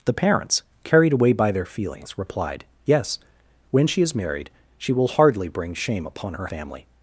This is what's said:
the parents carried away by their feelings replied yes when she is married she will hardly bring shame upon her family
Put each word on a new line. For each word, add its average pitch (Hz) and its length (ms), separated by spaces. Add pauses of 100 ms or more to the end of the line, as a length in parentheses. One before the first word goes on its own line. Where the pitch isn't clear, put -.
the 123 80
parents - 500 (200)
carried 160 300
away 123 200
by 107 180
their 95 140
feelings - 520
replied 80 480 (200)
yes 139 340 (520)
when 139 160
she 185 140
is 160 140
married 76 340 (280)
she - 140
will 127 160
hardly 117 400
bring 85 260
shame 90 320
upon 85 300
her 92 120
family 71 420 (160)